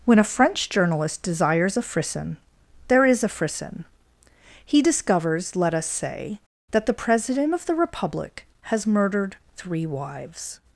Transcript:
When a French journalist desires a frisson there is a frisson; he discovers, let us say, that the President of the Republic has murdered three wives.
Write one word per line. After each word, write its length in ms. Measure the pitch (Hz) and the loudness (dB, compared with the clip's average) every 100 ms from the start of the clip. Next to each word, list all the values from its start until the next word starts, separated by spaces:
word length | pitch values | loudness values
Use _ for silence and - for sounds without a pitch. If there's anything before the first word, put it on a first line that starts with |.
When 120 | - 220 | 6 6
a 60 | |
French 460 | 208 - 285 403 - | 6 4 4 4 -2
journalist 520 | 208 175 160 156 - | 2 2 2 -2 -4
desires 560 | 190 165 156 165 185 240 | -6 0 2 2 2 0
a 40 | |
frisson 560 | - 165 - 151 151 160 _ _ _ - - | -2 -4 -4 -6 -8 -10 _ _ _ -20 2
there 180 | 247 | 4
is 180 | 262 240 | 6 4
a 60 | 208 | 0
frisson; 560 | - 156 - - - - _ _ _ _ _ - - | -2 -4 -4 -10 -12 -16 _ _ _ _ _ -20 -20
he 160 | - 294 | 2 4
discovers, 760 | 302 - - 180 165 160 185 | 4 0 2 2 2 -2 -2
let 180 | 185 170 | 0 0
us 120 | 160 | 0
say, 560 | 160 - 135 135 - 208 _ _ _ | -4 -6 -6 -8 -10 -12 _ _ _
that 140 | 220 | 0
the 80 | 220 | 0
President 600 | 214 - 226 226 262 302 | -2 0 0 2 -2 0
of 120 | 339 | -2
the 100 | - | -2
Republic 680 | 330 339 - 156 156 143 - _ _ | -2 -2 -2 -6 -6 -8 -14 _ _
has 240 | - 220 214 | -4 -2 2
murdered 480 | 208 202 202 196 - _ - | 2 2 -2 -4 -10 _ -16
three 280 | 185 165 | -6 -4
wives. 760 | 160 139 139 139 135 165 - - _ | -4 -6 -8 -12 -14 -14 -16 -16 _